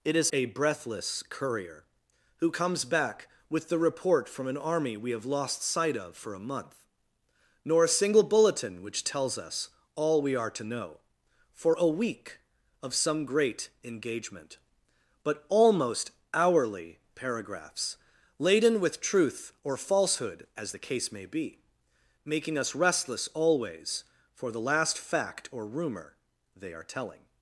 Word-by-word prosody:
It 155 - +1
is 165 0 +5
a 130 -2 +2
breathless 145 -1 -2
courier - - -6 0.5
who 165 - +2
comes 175 -4 0
back - - 0 0.2
with 160 0 -2
the 170 0 +1
report 165 +3 +2
from 130 -1 -8
an 130 - -3
army 145 -6 -2
we 120 +4 -6
have 115 -1 -5
lost 140 0 -2
sight 155 +1 +1
of 85 -4 -13
for - - -10
a - - -12
month, - - -8 0.9
nor 165 +2 +5
a 165 0 +6
single 210 +2 +7
bulletin 205 - +4
which 105 0 -4
tells 135 -4 -1
us - - -5 0.3
all 155 0 +3
we 140 -1 0
are 115 -5 -1
to 115 - -9
know 115 +1 -8 0.5
for 165 0 +2
a 175 - +4
week 190 +9 -2 0.4
of - - -7
some 155 -2 +2
great 145 +3 0 0.2
engagement, 115 -7 -9 0.7
but 150 0 -2
almost 220 -1 +5 0.2
hourly 120 - +2 0.2
paragraphs, - - -5 0.4
laden 215 +8 +6
with 165 -4 -1
truth 355 -1 +2
or 135 -2 -3
falsehood 195 +4 +1
as - - -6
the - - -7
case - - -3
may - - -12
be, - - -6 0.7
making 155 0 -2
us 130 - -1
restless 180 +2 +2
always 155 - 0 0.3
for 125 -2 -6
the 115 0 -6
last 155 +5 +2
fact - - -4
or 115 -5 -8
rumor 155 +9 -6 0.4
they - - -13
are - - -13
telling. - - -9
150 Hz, 150 wpm, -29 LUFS, 125-170 Hz, 0.9 s, single